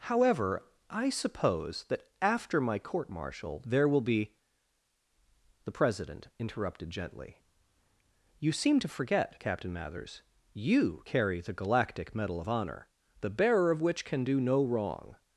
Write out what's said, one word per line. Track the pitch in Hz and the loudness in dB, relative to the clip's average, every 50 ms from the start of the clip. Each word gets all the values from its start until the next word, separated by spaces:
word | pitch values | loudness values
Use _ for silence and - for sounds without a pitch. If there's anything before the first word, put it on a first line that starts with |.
| - | -2
However, | - 240 240 254 254 226 147 104 95 95 - - _ _ _ _ _ | 0 4 4 6 6 6 4 2 2 0 -2 -4 _ _ _ _ _
I | - 214 247 269 | -6 -2 0 0
suppose | - - - 240 - - - 123 90 80 76 76 - - - | 0 0 -4 -4 -2 2 2 2 2 2 -4 -6 -8 -10 -4
that | _ 127 - - _ _ _ | _ -4 -4 -4 _ _ _
after | 185 202 226 233 - - - 156 | 2 2 2 0 -2 0 0 2
my | 131 117 107 101 | 2 2 0 -2
court | - - - 175 139 - | -4 -4 -4 -4 -4 -4
martial, | 92 82 73 69 - - - 85 76 - - | -8 -6 -6 -8 -8 -8 -8 -8 -8 -8 -4
there | 117 120 135 147 | 0 2 4 4
will | 147 143 143 | 6 4 4
be..." | 117 120 117 107 107 - _ _ _ _ _ _ _ _ _ _ _ _ _ _ _ _ _ _ _ _ _ _ _ _ _ _ _ | 4 4 2 2 2 -2 _ _ _ _ _ _ _ _ _ _ _ _ _ _ _ _ _ _ _ _ _ _ _ _ _ _ _
The | 113 | -10
President | - - 156 123 104 - 87 73 73 - - - _ - | 0 2 2 2 2 -2 -8 -10 -10 -14 -16 -20 _ -8
interrupted | 117 107 - 113 104 90 - - - 85 | -8 -8 -4 -4 -6 -6 -6 -8 -12 -10
gently. | 87 98 87 - - 67 67 - - _ _ _ _ _ _ _ _ _ _ _ _ _ _ _ _ _ _ _ _ _ | -8 -8 -8 -8 -8 -12 -14 -14 -16 _ _ _ _ _ _ _ _ _ _ _ _ _ _ _ _ _ _ _ _ _
"You | 143 156 | -2 0
seem | 151 - - 285 302 262 | 0 2 2 4 4 4
to | - | 2
forget, | 160 - - 135 123 202 190 - - - - | 0 -4 -6 -2 2 2 2 2 0 -6 -6
Captain | - 104 92 - - 95 | -4 -4 -4 -4 -4 -8
Mathers. | 87 85 78 76 82 87 - - - - _ _ _ _ _ _ _ | -6 -6 -8 -8 -8 -10 -12 -12 -16 -18 _ _ _ _ _ _ _
You | 107 107 147 233 285 262 101 80 - - | -6 0 2 4 4 4 2 -2 -6 -8
carry | - - 135 110 98 92 87 | 0 0 2 2 2 0 -4
the | 87 - | -6 -8
Galactic | 90 - 98 98 117 123 113 - - - 82 - - | -8 -4 0 2 2 2 2 0 -4 -10 -10 -6 -6
Medal | 110 107 95 87 85 | -4 -4 -4 -4 -6
of | 82 | -4
Honor, | 107 120 113 104 80 60 - - _ _ _ _ _ _ - | -2 -2 -2 -2 -4 -8 -10 -14 _ _ _ _ _ _ -8
the | - 104 | -8 -6
bearer | 101 - 196 233 240 196 175 170 | 0 0 2 4 4 4 4 4
of | 165 156 | 2 2
which | 160 170 170 - - | 0 0 0 -2 -6
can | - 165 135 123 | -4 -2 -2 0
do | 131 139 139 | 2 2 2
no | 123 123 131 139 139 | 2 2 2 2 2
wrong." | 120 120 113 104 92 69 - - - - _ _ _ _ | 2 0 0 0 -2 -4 -8 -12 -18 -20 _ _ _ _